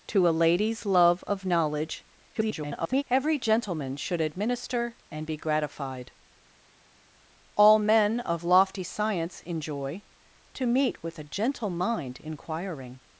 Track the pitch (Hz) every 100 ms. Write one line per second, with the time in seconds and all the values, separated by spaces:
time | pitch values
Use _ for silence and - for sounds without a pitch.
0 | - 202 175 160 165 175 214 226 208 185
1 | 175 175 - 196 190 170 156 147 160 -
2 | _ _ _ - 220 - 147 - - 269
3 | - 254 277 302 226 220 220 160 135 139
4 | - 170 156 175 220 247 - 240 240 -
5 | _ 156 156 151 160 151 151 - 135 131
6 | 123 _ _ _ _ _ _ _ _ _
7 | _ _ _ _ _ - 208 214 208 220
8 | 208 233 - 170 170 180 190 - 175 -
9 | 214 190 170 - - 165 151 143 139 185
10 | _ _ _ _ _ - 247 247 277 -
11 | 170 - 147 - 240 - 208 170 190 220
12 | 131 127 156 156 - 160 196 143 127 127
13 | _